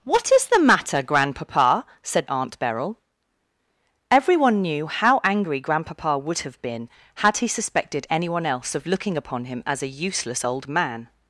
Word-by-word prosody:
"What 455 +1 +1
is - - +6
the 460 -3 +5
matter, 180 - +4
Grandpapa?" 140 -1 +2 0.2
said - - -1
Aunt 130 -1 -4
Beryl. 180 - -4 1.1
Everyone 270 - +5
knew 155 -4 -3
how 240 +10 +3
angry 195 -7 +1
Grandpapa 155 +1 -2
would 160 +5 -4
have 140 -4 -11
been 115 -1 -9 0.3
had 210 0 +3
he 240 - -1
suspected 210 - -2
anyone 170 +1 -1
else 125 +2 -3
of 150 - -6
looking 190 0 -2
upon 125 -4 -6
him 125 -1 -9
as 145 -3 -3
a 140 - -4
useless 135 -5 -4
old 130 +3 -4
man. 120 -8 -2
155 Hz, 160 wpm, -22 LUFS, 135-205 Hz, 1.1 s, is